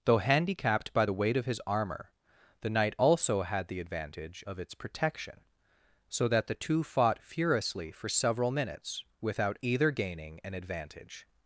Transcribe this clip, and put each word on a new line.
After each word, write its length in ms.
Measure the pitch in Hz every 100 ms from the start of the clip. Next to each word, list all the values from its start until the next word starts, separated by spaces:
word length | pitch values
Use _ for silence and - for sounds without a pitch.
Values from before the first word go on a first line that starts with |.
Though 120 | - 113
handicapped 760 | 104 143 175 190 117 107 -
by 120 | 117
the 100 | 107
weight 240 | 95 104 127
of 80 | 123
his 140 | 110 -
armor, 440 | 104 104 - - _ _ _ _ _
the 100 | 110
knight 240 | 110 107 -
also 440 | 135 165 - 101
had 260 | 92 101 90
the 120 | 92
advantage 640 | 85 82 78 82 80 85 -
of 120 | 92
its 160 | 87
protection, 680 | - - - 156 - - - _ _ _ _ _ _ _
so 200 | - 120
that 180 | 113 -
the 80 |
two 280 | 110 - 160
fought 400 | 156 - 120 -
furiously 680 | - - 170 123 - 95 80
for 180 | - 110
several 420 | - 123 117 123
minutes 540 | 139 113 78 - - - _
without 380 | 107 101 101 101
either 280 | 123 123 156
gaining 500 | 127 95 85 78 80
an 100 | 98
advantage. 720 | 92 90 85 73 - - - - _